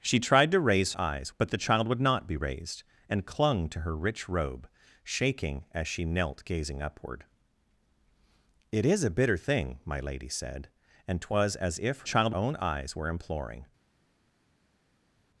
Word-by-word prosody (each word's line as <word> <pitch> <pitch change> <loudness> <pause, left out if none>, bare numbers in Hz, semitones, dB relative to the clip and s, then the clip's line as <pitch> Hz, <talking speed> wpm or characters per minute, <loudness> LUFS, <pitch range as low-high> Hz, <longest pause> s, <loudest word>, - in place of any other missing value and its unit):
She 125 - +4
tried 135 +5 +7
to 195 +2 +6
raise 95 - +4
eyes, 70 -4 -3
but - - 0
the - - +1
child 110 0 +3
would 125 -1 +1
not 130 -1 +3
be 80 - -3
raised, 70 -3 -6 0.2
and 100 -2 -1
clung 110 - +2
to 80 - -8
her 80 -1 -4
rich 100 +6 -3
robe, 70 -8 -3 0.3
shaking 125 - -1
as - - -3
she 85 - -3
knelt 85 -3 -2
gazing 75 -4 -4
upward. 75 0 -9 1.5
"It 110 +2 +1
is 195 +7 +5
a - - +2
bitter 130 +2 +3
thing," 65 - -1
my 70 - -4
lady 65 -2 -8
said, - - -6 0.4
and 90 -2 -2
'twas 105 +2 +1
as 90 -3 -2
if 130 +5 -2
child 110 -1 +3
own 125 +10 0
eyes 70 -4 -3
were 80 - -4
imploring. 80 -6 -6
90 Hz, 160 wpm, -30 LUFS, 75-120 Hz, 1.5 s, tried